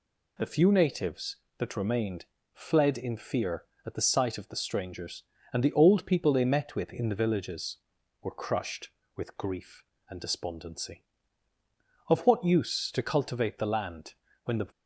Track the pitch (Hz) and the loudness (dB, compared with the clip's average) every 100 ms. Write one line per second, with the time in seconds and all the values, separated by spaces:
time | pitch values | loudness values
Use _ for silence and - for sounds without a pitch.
0 | _ _ _ - 110 - 185 202 156 - | _ _ _ -8 -4 4 4 6 2 0
1 | 92 82 - - _ _ 117 - 98 120 | -4 -4 -12 -14 _ _ -6 -2 0 0
2 | 104 90 - _ _ - - 160 143 123 | -2 -6 -12 _ _ -20 2 4 4 2
3 | 123 113 - 127 95 85 _ _ - - | -6 -6 -4 -2 0 -4 _ _ -10 -4
4 | - 135 123 - 95 - - 107 92 90 | 0 0 0 -4 -10 -10 -4 -4 -6 -10
5 | 85 - _ _ _ 127 135 - 165 208 | -10 -12 _ _ _ -2 0 6 8 6
6 | - 175 156 131 127 143 - - 90 92 | 2 0 2 2 2 0 -2 -6 -6 -4
7 | 117 101 113 107 95 82 - - _ _ | -4 0 0 0 -4 -8 -10 -12 _ _
8 | _ _ - - - 104 - - - _ | _ _ -10 -8 -2 -2 -2 -12 -14 _
9 | _ - 92 - 98 92 - - _ _ | _ -10 -10 -6 -4 -4 -8 -20 _ _
10 | _ 90 85 - 90 82 82 80 - - | _ -10 -6 -6 -6 -8 -12 -12 -12 -14
11 | _ _ _ _ _ _ _ _ _ _ | _ _ _ _ _ _ _ _ _ _
12 | - 165 - 226 175 175 - - - - | 0 4 6 4 4 2 2 -6 -4 -4
13 | - 143 135 120 110 - 107 110 95 82 | 0 0 0 -2 -2 -2 -2 -2 -4 -10
14 | - _ _ _ - 117 98 _ | -16 _ _ _ -4 -4 -4 _